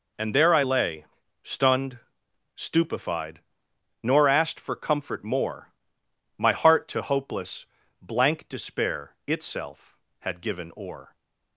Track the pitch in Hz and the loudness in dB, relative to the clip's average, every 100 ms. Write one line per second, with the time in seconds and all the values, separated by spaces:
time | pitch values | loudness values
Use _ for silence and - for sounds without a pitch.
0 | _ - 110 127 165 160 135 131 95 80 | _ -6 -2 2 4 4 2 0 0 -4
1 | - _ _ _ - - 135 131 135 123 | -16 _ _ _ -12 0 2 2 -2 -10
2 | _ _ _ _ _ - - 165 160 107 | _ _ _ _ _ -10 0 0 2 -2
3 | - 82 80 80 _ _ _ _ _ _ | -4 -4 -6 -12 _ _ _ _ _ _
4 | 113 139 143 143 160 - - 127 - 147 | 2 4 6 4 2 -4 -8 -6 -2 -2
5 | - 110 107 131 101 67 - _ _ _ | -2 -8 -2 -2 -2 -4 -16 _ _ _
6 | _ _ _ - 110 104 160 160 - 113 | _ _ _ 0 0 4 4 4 0 -6
7 | - 139 135 104 92 - - _ _ _ | -2 -2 -2 -6 -6 -12 -16 _ _ _
8 | 90 113 135 160 - 123 - - 104 76 | -4 2 2 0 -8 -10 -8 -2 -2 -2
9 | 73 _ - 156 - 90 73 69 _ _ | -10 _ -6 -4 -4 -6 -8 -12 _ _
10 | _ _ 95 87 101 90 85 - 95 76 | _ _ -8 -6 -6 -6 -8 -10 -10 -10
11 | 67 _ _ _ _ | -16 _ _ _ _